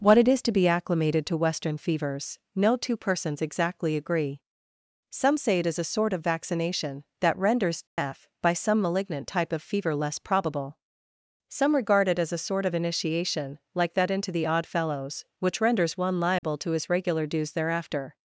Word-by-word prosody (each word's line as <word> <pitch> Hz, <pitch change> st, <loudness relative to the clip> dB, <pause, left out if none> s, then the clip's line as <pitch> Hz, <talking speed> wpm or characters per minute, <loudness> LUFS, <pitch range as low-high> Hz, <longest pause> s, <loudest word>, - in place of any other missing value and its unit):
What 210 Hz, +2 st, +9 dB
it 240 Hz, 0 st, +8 dB
is 260 Hz, 0 st, +5 dB
to 235 Hz, -, +2 dB
be 190 Hz, -4 st, +5 dB
acclimated 165 Hz, -3 st, +1 dB
to 170 Hz, -, 0 dB
western 160 Hz, -1 st, 0 dB
fevers 150 Hz, -3 st, -3 dB, 0.2 s
no 210 Hz, +5 st, +4 dB
two 240 Hz, -1 st, -2 dB
persons 180 Hz, -8 st, -2 dB
exactly 165 Hz, 0 st, -1 dB
agree. 150 Hz, -2 st, -2 dB, 0.7 s
Some 280 Hz, +2 st, +3 dB
say 210 Hz, -10 st, +2 dB
it 170 Hz, -, 0 dB
is 165 Hz, -, -1 dB
a 170 Hz, -2 st, -2 dB
sort 215 Hz, 0 st, +1 dB
of 180 Hz, -4 st, -3 dB
vaccination 165 Hz, -3 st, -2 dB, 0.2 s
that 170 Hz, -2 st, +3 dB
renders 195 Hz, -4 st, +1 dB
death 135 Hz, -1 st, -6 dB
by 170 Hz, 0 st, +4 dB
some 210 Hz, +5 st, +2 dB
malignant 175 Hz, -5 st, -2 dB
type 170 Hz, -2 st, -1 dB
of 160 Hz, -, -2 dB
fever 200 Hz, -3 st, -2 dB
less 150 Hz, 0 st, -2 dB
probable. 155 Hz, -7 st, -2 dB, 0.7 s
Some 285 Hz, +2 st, +2 dB
regard 200 Hz, -7 st, +4 dB
it 180 Hz, -1 st, +2 dB
as 170 Hz, -1 st, -1 dB
a 170 Hz, -, -2 dB
sort 195 Hz, +3 st, -2 dB
of 185 Hz, -, 0 dB
initiation, 165 Hz, -3 st, -1 dB, 0.2 s
like 175 Hz, -1 st, +1 dB
that 185 Hz, -1 st, +2 dB
into 195 Hz, 0 st, -1 dB
the 165 Hz, -2 st, -1 dB
Odd 165 Hz, +1 st, +1 dB
Fellows, 150 Hz, -4 st, -3 dB
which 185 Hz, +3 st, 0 dB
renders 200 Hz, -7 st, +2 dB
one 180 Hz, -1 st, 0 dB
liable 170 Hz, -4 st, 0 dB
to 165 Hz, -, -3 dB
his 160 Hz, 0 st, -2 dB
regular 175 Hz, -3 st, +1 dB
dues 155 Hz, 0 st, -2 dB
thereafter. 160 Hz, -4 st, -3 dB
170 Hz, 185 wpm, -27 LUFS, 155-190 Hz, 0.7 s, What